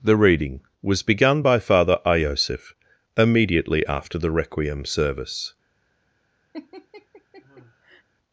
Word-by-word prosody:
The 110 0 +4
reading 75 -10 +2 0.2
was 100 -1 -1
begun 135 +7 +3
by 130 -3 +4
Father 100 - +3
Iosif 80 -5 -1 0.5
immediately 110 -7 +2
after - - -6
the 85 - -3
requiem 75 -3 -5
service. - - -4
90 Hz, 85 wpm, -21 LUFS, 80-110 Hz, 0.5 s, The